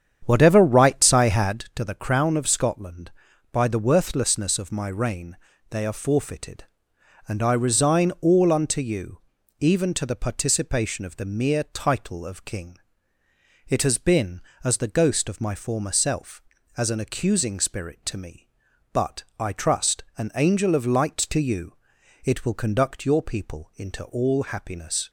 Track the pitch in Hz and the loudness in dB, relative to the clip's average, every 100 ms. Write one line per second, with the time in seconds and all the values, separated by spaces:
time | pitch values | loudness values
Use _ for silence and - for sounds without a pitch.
0 | _ _ - 117 160 202 175 123 135 - | _ _ 0 8 10 10 8 8 6 6
1 | - 127 120 104 98 110 - - 104 95 | 4 6 4 2 0 -2 -10 -8 -8 -8
2 | - 131 156 156 135 - 123 107 95 85 | -2 0 2 0 0 0 0 -2 -12 -14
3 | 87 - _ _ _ 120 120 113 110 170 | -16 -18 _ _ _ 0 2 2 4 2
4 | - 139 117 - 98 - 95 104 101 95 | 2 -2 -2 -2 -2 -4 -4 -6 -6 -4
5 | 120 90 87 87 _ _ _ 110 107 - | -4 -4 -12 -18 _ _ _ -4 -4 -4
6 | - 143 - - - - - _ _ _ | 0 0 0 -14 -14 -18 -20 _ _ _
7 | _ - - 107 117 123 123 107 143 165 | _ -20 -8 -2 0 2 2 2 2 4
8 | 175 - 165 180 180 156 156 - 123 104 | 2 0 2 4 4 2 0 -4 -4 -6
9 | 87 104 _ _ _ _ 147 185 185 170 | -8 -16 _ _ _ _ 2 2 0 -2
10 | 127 - 123 - 143 - - 127 110 - | -4 -2 -2 -2 -2 -2 -2 -2 -2 -6
11 | 92 - 98 104 135 151 - - 151 131 | -10 -8 -6 -2 0 -2 -4 -4 -2 -2
12 | - 87 85 95 - 101 87 87 _ _ | -4 -12 -10 -12 -10 -10 -10 -20 _ _
13 | _ _ _ _ _ _ - 135 139 117 | _ _ _ _ _ _ -4 0 0 0
14 | - 180 95 87 - _ 127 120 120 - | 2 2 0 -10 -18 _ -4 -2 -2 2
15 | 165 - - 101 110 98 - 110 98 - | 2 2 -4 -4 -6 -6 -6 -6 -2 -2
16 | 143 113 - - _ _ _ - 113 110 | 0 -4 -8 -20 _ _ _ -6 -4 -4
17 | 107 - 180 208 123 98 - 104 85 - | -6 -2 0 0 -2 -4 -4 -4 -10 -10
18 | - 101 90 - _ _ _ _ _ 127 | -10 -10 -14 -18 _ _ _ _ _ -2
19 | 95 - - - 107 98 160 131 - - | -2 -6 -20 -6 -6 -2 0 0 0 -4
20 | - - 110 117 156 196 196 156 120 123 | -10 -8 -6 0 2 2 2 0 2 0
21 | 151 - - 156 135 98 87 _ _ _ | 0 -4 -4 -2 -2 -4 -6 _ _ _
22 | _ _ - 123 123 107 110 107 135 - | _ _ -2 -2 -2 -2 -2 0 0 -2
23 | 135 156 - 110 - 76 80 - 95 - | 0 0 0 -8 -8 -12 -14 -12 -12 -10
24 | 92 123 127 135 - 98 - 85 80 - | -8 -2 0 0 -4 -10 -10 -14 -6 -6
25 | - | -6